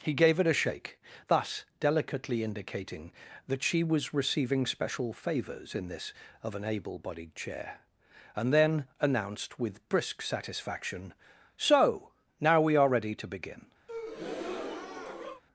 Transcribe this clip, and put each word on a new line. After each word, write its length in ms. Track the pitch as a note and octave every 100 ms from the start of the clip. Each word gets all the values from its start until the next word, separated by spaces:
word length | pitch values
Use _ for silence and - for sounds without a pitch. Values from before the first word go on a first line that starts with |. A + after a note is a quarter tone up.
He 100 | -
gave 260 | C#3+ E3 D#3+
it 80 | E3
a 60 |
shake, 460 | D3+ A2+ - - - - - -
thus 380 | D#3 - - - _
delicately 640 | D3 D#3 - C3 - A#2+
indicating 680 | A2 G#2 F#2 G#2 F#2+ E2+ E2 - - - -
that 160 | C3+
she 200 | - E3
was 320 | E3 D#3 D3
receiving 500 | D3 C3+ - B2 C3+
special 480 | B2 - A2 - B2
favours 640 | - E3+ D3+ - - -
in 120 | A2 F2+
this 260 | E2 - - - -
of 140 | A2+
an 80 | G2+
able 340 | G#2 A2 F#2+ F2
bodied 380 | F#2 E2 E2
chair, 460 | - - D2+ - - _ _ _ - -
and 160 | - A#2+
then 360 | D3+ D#3 D#3+ C3 _
announced 600 | C#3+ B2 G2+ G#2 - -
with 280 | A#2 F#2+ _
brisk 320 | F#3 - -
satisfaction: 920 | - G#2+ G2+ F#2+ - G2+ - F#2 F#2+ - - - _
"So! 580 | - - C#4+ F3+ - - _ _ _
Now 200 | D#3 E3
we 160 | D#3
are 140 | D3 C#3
ready 300 | B2 G#2+ G#2+
to 100 | G2+
begin." 420 | F#2+ - - - _ - A4+ A4 - - - F#4 E4+ D#4+ - F#4+ - - - C5+ C5 _